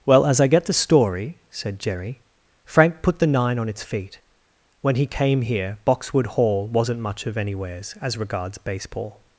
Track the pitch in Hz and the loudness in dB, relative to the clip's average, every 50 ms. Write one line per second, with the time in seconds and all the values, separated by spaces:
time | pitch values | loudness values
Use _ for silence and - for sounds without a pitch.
0 | _ 139 131 135 139 147 131 123 139 135 151 175 - - 185 - - - 160 147 | _ 6 6 6 6 4 4 4 4 6 4 4 4 2 -2 -2 2 4 6 6
1 | 117 101 90 90 104 147 175 _ _ _ - - - 107 98 98 - 110 95 90 | 6 4 0 -4 -6 -8 -10 _ _ _ -16 -8 -8 -8 -8 -6 -6 -6 -6 -4
2 | 92 110 131 _ _ _ _ _ _ _ _ _ _ - - 165 160 170 165 - | -6 -10 -10 _ _ _ _ _ _ _ _ _ _ 0 4 4 4 4 2 0
3 | - 180 170 - 170 156 139 127 123 123 123 120 113 110 104 - - - - 104 | -2 -2 0 2 0 2 2 2 0 0 -2 -2 -4 -6 -8 -10 -10 -8 -8 -8
4 | 95 98 - - _ _ _ _ _ _ _ _ _ _ _ _ - 139 131 120 | -8 -10 -16 -20 _ _ _ _ _ _ _ _ _ _ _ _ -2 0 0 0
5 | 143 131 - - 135 139 135 135 120 113 120 101 95 95 107 - _ 135 127 - | -2 -2 -2 0 2 2 2 2 0 -2 -2 -2 -4 -6 -8 -2 _ 0 0 0
6 | - - - 139 120 101 - - 120 110 104 98 101 110 117 117 117 120 117 117 | -2 -2 0 0 0 0 0 2 2 2 2 0 -2 0 0 0 0 0 -2 -4
7 | 113 104 101 - - 120 107 113 104 101 98 95 95 90 87 90 95 - - - | -4 -6 -6 -6 -8 -6 -4 -4 -4 -4 -4 -6 -6 -8 -8 -10 -12 -14 -14 -8
8 | - 131 120 113 107 98 - 92 90 95 101 - _ - 98 95 - - - 107 | -8 -6 -6 -6 -6 -6 -6 -6 -6 -8 -10 -10 _ -8 -8 -8 -8 -10 -8 -8
9 | 107 107 - - _ _ _ | -8 -10 -12 -18 _ _ _